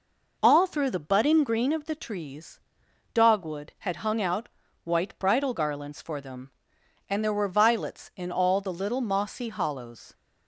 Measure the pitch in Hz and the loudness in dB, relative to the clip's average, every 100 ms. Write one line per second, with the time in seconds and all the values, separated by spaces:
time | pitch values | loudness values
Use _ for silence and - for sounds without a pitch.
0 | _ _ _ _ 220 302 370 302 277 185 | _ _ _ _ 6 6 4 0 -2 -2
1 | 151 196 269 320 254 226 254 311 294 302 | 2 2 4 4 4 0 0 -2 -4 -8
2 | - 196 147 139 - - _ _ _ _ | -6 -8 -8 -12 -16 -20 _ _ _ _
3 | _ - 226 214 165 151 151 _ - 160 | _ 4 4 4 0 -8 -10 _ -6 -4
4 | 214 220 185 190 - _ _ _ - 170 | -2 0 0 -2 -6 _ _ _ -2 -2
5 | 190 - 190 247 277 196 151 147 143 147 | -2 -2 0 2 0 -2 -2 -2 -8 -12
6 | - 147 139 127 131 _ _ _ _ _ | -8 -8 -8 -12 -14 _ _ _ _ _
7 | _ 202 214 208 202 190 220 233 151 - | _ -2 0 0 0 4 4 4 -4 -8
8 | - - 180 180 180 190 196 170 196 254 | -20 -10 -6 0 2 2 -2 -4 -4 -2
9 | 220 196 202 - 240 196 160 139 120 117 | 0 -2 -2 -6 -8 -4 -4 -4 -10 -16
10 | - _ _ _ | -20 _ _ _